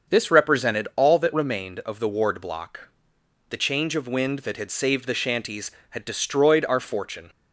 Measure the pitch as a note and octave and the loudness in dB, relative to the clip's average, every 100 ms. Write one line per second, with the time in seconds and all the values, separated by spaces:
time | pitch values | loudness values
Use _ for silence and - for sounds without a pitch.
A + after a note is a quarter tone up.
0 | _ G#3 - D#3+ D3+ C#3 A#2+ G#2+ G#2 - | _ 0 6 6 6 0 2 -2 -4 2
1 | C#3 E3 E3+ D#3 C#3+ G#2 F#2+ F#2 - G#2 | 4 4 2 -2 -2 -4 -6 -10 -10 -4
2 | A2 G#2 G#2+ G2+ F#2 E2 E2+ - - _ | -4 0 0 0 -8 -10 -10 -18 -20 _
3 | _ _ _ _ _ A2+ - C#3 D#3 D#3 | _ _ _ _ _ -6 -4 -2 -2 -4
4 | B2 B2+ C3 C#3 A#2+ G#2 G#2 - C3+ C3+ | -2 -2 -2 -2 -6 -8 -8 -4 -2 -2
5 | A#2+ A#2+ B2+ A#2+ A2 G#2 - _ _ A#2 | -2 -4 -2 -4 -6 -10 -12 _ _ -12
6 | G#2 G#2+ - C#3 D3 D#3 - B2+ - G#2 | -10 -8 -2 4 6 4 2 -2 -2 -6
7 | F#2 F2 E2+ _ _ | -6 -12 -16 _ _